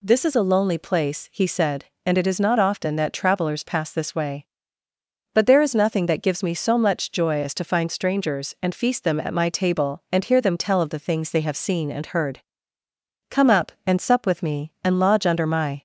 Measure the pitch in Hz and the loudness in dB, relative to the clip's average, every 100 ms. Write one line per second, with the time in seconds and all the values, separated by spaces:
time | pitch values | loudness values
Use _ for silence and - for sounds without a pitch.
0 | 196 247 330 262 190 185 196 165 - 180 | 4 2 4 0 2 2 2 -2 0 0
1 | 147 147 - - 185 - 156 143 - _ | 0 -4 -12 -4 -2 0 -2 -2 -10 _
2 | - 180 180 185 202 240 190 202 151 151 | -2 0 0 0 0 2 2 0 -4 -2
3 | 156 - 185 196 156 151 - 165 156 - | -2 -2 0 0 0 -4 -4 -6 -4 -6
4 | 156 170 147 143 - _ _ _ _ _ | -4 -4 -4 -6 -12 _ _ _ _ _
5 | _ _ _ 214 214 277 294 220 214 202 | _ _ _ 0 6 6 4 2 2 0
6 | 175 156 - 180 175 170 - 233 220 185 | 0 0 0 -2 -4 -2 0 2 2 0
7 | - - 165 151 143 - 175 175 165 - | -4 -2 0 0 -4 -6 -2 -2 -2 -2
8 | 185 196 170 139 143 - 180 - 233 254 | -2 0 -2 -4 -8 -6 -6 -2 -2 0
9 | - 151 - 170 170 - 180 170 143 143 | -2 0 -2 -2 -2 0 -2 0 -2 -4
10 | _ 185 - 254 226 170 - 190 156 151 | _ -4 2 2 2 -2 0 0 0 -4
11 | - 160 160 160 156 151 - 175 147 139 | -4 -4 0 -2 -2 -4 -4 -2 -2 -6
12 | 151 175 147 131 _ _ _ _ _ _ | -4 -4 -4 -6 _ _ _ _ _ _
13 | _ _ _ - 269 196 - _ - 185 | _ _ _ 2 4 4 0 _ -2 0
14 | - 247 - 175 160 147 151 _ 185 185 | 2 2 2 -2 -2 -4 -6 _ -2 2
15 | 185 208 185 165 156 160 151 139 | 2 2 2 0 0 0 -2 -4